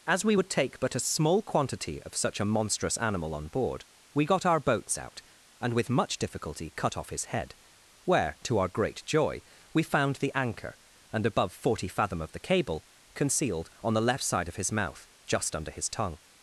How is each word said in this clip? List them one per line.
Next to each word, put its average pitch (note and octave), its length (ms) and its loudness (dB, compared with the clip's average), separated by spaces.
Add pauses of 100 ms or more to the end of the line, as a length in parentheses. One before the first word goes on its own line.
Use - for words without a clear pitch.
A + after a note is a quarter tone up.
As F3+ 180 2
we A3 100 6
would F#3+ 160 2
take C3+ 300 0
but B2+ 160 -2
a C3 40 0
small D#3+ 420 4
quantity A#2+ 640 -2
of - 120 -14
such - 240 -2
a G#2 60 2
monstrous G#2+ 520 0
animal F2 380 -2
on D2+ 120 -6
board, D#2+ 360 -2 (300)
we D3 120 2
got F#3 200 0
our E3 160 4
boats A2+ 360 0
out, B1+ 240 -12 (380)
and A#2 140 -2
with A#2 160 2
much C3+ 280 2
difficulty E2 580 -6
cut - 220 -2
off D2+ 120 -6
his - 160 -6
head, D#2+ 280 -6 (520)
where, A2+ 380 2
to A2+ 160 2
our F#2 100 2
great F2 360 -2
joy, G2+ 360 0 (320)
we D#3+ 100 4
found C#3 320 2
the C#3 180 -2
anchor, A#2+ 440 -4 (340)
and A2 140 0
above A2 260 2
forty G#2 380 0
fathom F#2+ 320 -2
of D#2 100 -8
the - 80 -12
cable, D#3 460 0 (280)
concealed A#2 560 0 (140)
on A2+ 100 2
the A2 140 4
left B2+ 160 0
side F2+ 240 0
of E2+ 80 -10
his G2+ 160 -4
mouth, G#2 380 -4 (160)
just - 280 0
under D#2 180 -4
his - 180 -6
tongue. F2+ 300 -4 (240)